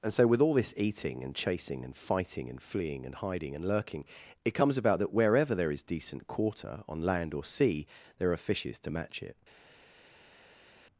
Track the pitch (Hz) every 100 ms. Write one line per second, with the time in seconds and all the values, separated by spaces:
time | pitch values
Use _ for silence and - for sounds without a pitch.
0 | 110 - 120 120 156 139 - - 104 104
1 | 76 62 65 71 - 90 - 65 64 67
2 | - 95 92 - 62 64 - 101 82 67
3 | 64 65 98 92 73 73 90 104 - 78
4 | - - - - - - 143 131 110 90
5 | 101 104 110 123 147 95 82 73 - 82
6 | - - - - 107 - - 60 - 80
7 | 85 90 82 73 - - 135 76 73 -
8 | - _ 92 85 - 101 - - - 80
9 | - - - - - - - - - -
10 | - - - - - - - - -